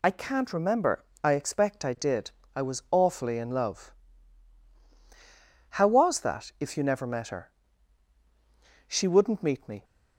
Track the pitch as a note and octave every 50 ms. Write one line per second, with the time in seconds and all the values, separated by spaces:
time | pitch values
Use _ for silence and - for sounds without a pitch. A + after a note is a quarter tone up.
0 | - F#3 F#3+ - - - C4+ C4+ B3+ - - E3 E3 F#3 A3+ A#3+ F#3 B2 F#2 -
1 | _ _ _ _ - D3+ C#3+ C#3+ - - - - G#3 G3+ - _ - C3+ B2 -
2 | - D3 B2+ A2 - - _ _ _ _ _ C3+ C#3 C3 C3 - _ _ - F#3
3 | F#3 F3+ - - C3 A#2+ A#2 A#2 A#2 A#2+ B2+ C3 A#2+ G#2 F#2 - - - - -
4 | - - - - - _ - - - - - - _ - _ _ _ _ _ _
5 | _ _ - - - - - - - _ _ _ _ _ - - G3+ G#3 A3+ B3+
6 | D#4+ F4+ D#4 - - A2+ D2+ - - - _ _ D3 - - D#3 C#3+ C#3 C3+ -
7 | C3+ A#2+ A#2+ A#2 A2+ - G#2+ F2+ E2 _ _ _ _ _ _ _ _ _ _ _
8 | _ _ _ _ _ _ _ _ _ _ _ _ _ _ _ _ _ _ - -
9 | G3 F#3 E3+ G3 G3+ - A3 - - D#3 C3+ - _ - G#2+ G2+ _ _ _ _
10 | _ _ _